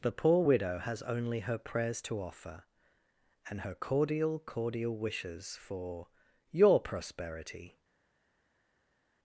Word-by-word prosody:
The 120 - +1
poor 170 +7 +5
widow 100 - +4
has 115 +4 -5
only 120 -1 -3
her 115 -2 -2
prayers 115 0 -3
to 110 -3 -4
offer 85 -4 -12 0.9
and 100 -1 -7
her 95 -1 -7
cordial 155 +6 0
cordial 115 -5 -4
wishes 110 -6 -6
for 90 -2 -9 0.4
YOUR - - +8
PROSPERITY! 80 -2 -9
115 Hz, 110 wpm, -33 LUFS, 95-125 Hz, 0.9 s, YOUR